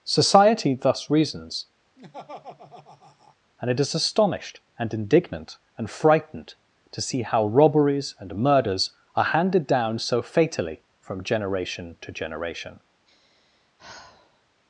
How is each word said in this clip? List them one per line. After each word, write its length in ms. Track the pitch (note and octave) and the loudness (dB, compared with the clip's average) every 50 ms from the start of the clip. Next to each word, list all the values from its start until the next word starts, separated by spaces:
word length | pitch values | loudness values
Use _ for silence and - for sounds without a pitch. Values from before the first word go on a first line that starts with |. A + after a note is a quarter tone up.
| _ | _
Society 680 | - - D#3+ C#3+ - - G3 G3+ G#3+ A3+ A3 - C#3+ C3 | 0 0 2 2 6 8 8 8 8 4 4 0 0 -2
thus 380 | B2+ - C3+ B2+ - - - | 2 0 0 0 0 -2 2
reasons; 560 | D3 D#3 D#3 - - E2+ D#2+ E2 - - - _ _ _ _ _ _ C4 B3+ D3+ _ C#4 - - D4 F#3+ _ C4+ G3+ _ A3 D3+ A#3 G3 D3 - D#3 _ _ - _ _ _ - _ _ _ _ _ _ | 2 2 2 2 -4 -12 -14 -12 -14 -14 -14 _ _ _ _ _ _ _ -20 -18 _ -18 -16 -16 -18 -18 _ -20 -20 _ -20 -20 -20 -20 _ -20 -20 _ _ -20 _ _ _ -20 _ _ _ _ _ _
and 80 | - B2 | -4 -4
it 100 | B2 B2 | 0 0
is 140 | C#3+ - | -2 -2
astonished, 680 | - D#3+ - - - - G#3+ F#3 A#2+ - - - - - _ _ _ - | -2 -4 -4 0 2 2 2 2 0 -4 -8 -14 -18 -20 _ _ _ -8
and 120 | A#2 A2 A2+ | -6 -6 -4
indignant, 640 | A2 G#2+ G#2 D3 E3+ F3+ - - D#2+ D#2 - - _ _ _ _ | -6 0 4 4 4 4 2 -12 -12 -12 -14 -20 _ _ _ _
and 140 | - A2+ G2 | -10 -10 -10
frightened, 640 | - - - D#3 D#3 D#3+ - - - E2 D#2 - - _ _ _ _ _ _ _ | -8 2 4 4 4 4 2 -6 -14 -14 -14 -16 -20 _ _ _ _ _ _ _
to 80 | - - | -12 -10
see 200 | - - - C3 | -8 -6 -4 -4
how 240 | A2 - - A#2 G#2+ | -4 -2 0 0 0
robberies 720 | G#2 G#2+ C3+ D3+ D3+ C#3+ D3+ D3 C#3+ C#3 C#3+ C3+ - - _ | 2 4 6 6 6 6 4 2 2 0 -2 -4 -8 -12 _
and 160 | G#2 F#2 G2 | -14 -10 -4
murders 600 | G2 A#2+ C#3+ C#3+ C3+ A#2 G#2+ F#2+ F#2+ - - _ _ _ _ _ | 0 2 4 4 4 2 2 -2 -2 -4 -4 _ _ _ _ _
are 100 | A2 G#2+ | -2 0
handed 420 | - - D#3 F3+ F#3+ F3+ F#3 C#3+ | 0 0 0 0 2 2 0 2
down 320 | - C#3+ B2+ A2+ A2+ A2+ | 2 0 0 2 -2 -4
so 240 | A2 - - B2 A#2 | -4 -4 -2 -2 -2
fatally 600 | A2 - - E3 E3 D#3 - - F#2+ E2 D#2+ - _ _ _ | -2 0 0 0 0 2 0 -6 -6 -6 -8 -12 _ _ _
from 260 | _ _ - G#2 F#2+ G2 | _ _ -10 -10 -8 -2
generation 760 | - A#2 G#2+ G#2 F#2+ G2 F#2 F2+ - - - - E2+ E2 _ | -2 -2 -2 0 -2 -2 -4 -4 -6 -8 -10 -12 -14 -16 _
to 120 | - - | -16 -14
generation. 680 | - - - D#2+ D#2+ D#2 E2+ E2+ E2 - - - - - _ _ _ _ _ _ _ _ _ _ _ _ _ _ _ _ _ _ _ _ - - - - - - _ _ _ _ _ _ _ _ _ _ _ | -10 -10 -8 -8 -6 -6 -8 -8 -8 -10 -12 -14 -16 -18 _ _ _ _ _ _ _ _ _ _ _ _ _ _ _ _ _ _ _ _ -20 -20 -20 -20 -20 -20 _ _ _ _ _ _ _ _ _ _ _